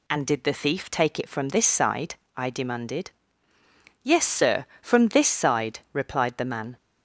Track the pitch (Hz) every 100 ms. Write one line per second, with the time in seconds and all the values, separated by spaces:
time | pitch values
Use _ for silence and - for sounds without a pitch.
0 | _ 147 135 143 147 135 143 185 - -
1 | 156 - - - 135 190 - - 117 107
2 | 165 - _ - 127 123 127 120 117 127
3 | - _ _ _ _ _ _ _ _ _
4 | 254 330 - - 127 98 - - - 240
5 | 233 277 294 - 147 117 113 - _ 143
6 | - 139 123 120 127 117 110 123 _ _